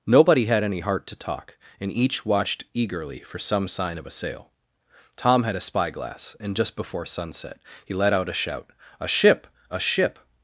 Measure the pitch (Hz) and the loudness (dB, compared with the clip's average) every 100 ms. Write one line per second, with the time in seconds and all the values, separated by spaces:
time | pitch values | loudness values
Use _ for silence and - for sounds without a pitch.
0 | - 127 160 147 110 110 101 92 98 95 | 8 8 8 6 4 2 2 -2 -2 -4
1 | - - - 69 - _ - _ 101 98 | -6 -10 -8 -8 -10 _ -20 _ -6 0
2 | 127 - 107 101 104 - - 120 113 87 | 0 0 0 0 0 -6 -6 -4 -2 -4
3 | 76 65 - 90 - 104 95 - 90 85 | -8 -12 -12 -8 0 0 0 -2 -4 -6
4 | 78 - 82 58 - _ _ _ _ _ | -8 -6 -6 -8 -14 _ _ _ _ _
5 | _ - 123 127 113 95 - 101 85 78 | _ -2 2 2 2 -4 -2 -2 -2 -4
6 | 60 - - - 101 98 107 - - 87 | -8 -8 -12 -8 -6 -2 -2 -4 -8 -6
7 | 82 - 85 - - - - - - 95 | -4 -6 -6 -8 -12 -14 -20 -20 -8 0
8 | 101 98 90 87 - 67 - _ - - | 2 2 0 -4 -4 -6 -10 _ -20 -10
9 | 87 - 208 - - _ _ 92 - - | -2 4 6 4 -2 _ _ -4 -2 0
10 | 180 - _ _ | 0 -2 _ _